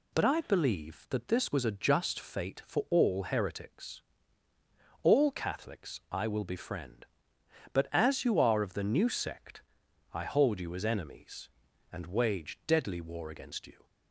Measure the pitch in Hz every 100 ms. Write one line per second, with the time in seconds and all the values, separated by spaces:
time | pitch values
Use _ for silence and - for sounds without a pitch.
0 | _ - 208 320 - 185 147 90 76 -
1 | - 123 - 247 - 143 117 101 - 151
2 | - - - - 90 - - - - 175
3 | 117 92 92 127 98 - 78 - - -
4 | _ _ _ _ _ _ _ _ _ -
5 | 165 240 294 - - - - - - -
6 | _ 92 110 107 92 92 - 95 65 60
7 | - _ _ _ _ - - 135 - 147
8 | 240 269 247 190 123 107 98 98 101 127
9 | 233 - - - - - _ _ _ _
10 | _ 85 85 147 135 98 87 92 107 110
11 | 76 60 - - - _ _ _ _ 87
12 | 85 98 120 98 78 - - 160 107 87
13 | 82 85 78 76 71 - - - _ _
14 | _